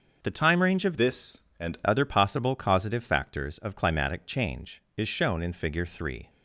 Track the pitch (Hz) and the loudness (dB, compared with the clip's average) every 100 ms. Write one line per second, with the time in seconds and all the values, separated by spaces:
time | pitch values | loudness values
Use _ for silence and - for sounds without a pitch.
0 | _ _ - - 156 175 185 190 190 151 | _ _ -6 2 2 4 4 4 0 2
1 | 123 - - - _ _ 85 80 95 113 | 2 2 -4 -8 _ _ -6 -2 0 2
2 | 139 104 98 - 123 131 - 95 104 117 | 2 2 2 2 -2 -2 2 2 2 -6
3 | - 73 69 - 69 - 104 - 87 78 | 0 -2 0 -6 -6 -6 -8 0 0 2
4 | 69 87 - 135 98 64 - - _ - | -2 -4 -6 -4 -4 -4 -12 -18 _ -6
5 | 110 - 160 85 85 87 80 78 85 - | -4 0 0 0 -2 -4 -4 -2 -6 -6
6 | 78 58 - _ | -8 -8 -16 _